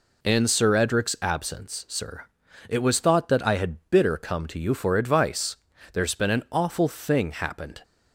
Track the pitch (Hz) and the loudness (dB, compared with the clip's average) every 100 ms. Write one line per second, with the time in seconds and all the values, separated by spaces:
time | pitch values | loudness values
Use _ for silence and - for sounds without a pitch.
0 | _ _ 104 113 117 - 113 104 117 120 | _ _ 0 2 2 4 4 4 2 0
1 | 113 - 92 82 - - 98 - - - | -2 -4 -2 -2 -6 -12 -12 -14 -10 -10
2 | - - - _ _ - - 120 127 123 | -8 -14 -18 _ _ -20 -4 0 2 2
3 | 165 165 - 131 113 101 95 78 _ 185 | 4 2 4 0 2 0 -2 -6 _ 4
4 | 104 76 - 85 80 82 85 131 95 95 | 4 -2 -4 -6 -4 -4 -4 -2 0 0
5 | 120 156 78 - - - _ _ - 92 | 2 2 2 -2 -8 -8 _ _ -8 -4
6 | 90 - 101 117 - 156 175 - 160 - | -2 0 0 0 0 -2 -2 0 0 -2
7 | - 147 82 - 85 - 80 - _ _ | 0 0 0 -4 -8 -8 -14 -14 _ _
8 | _ | _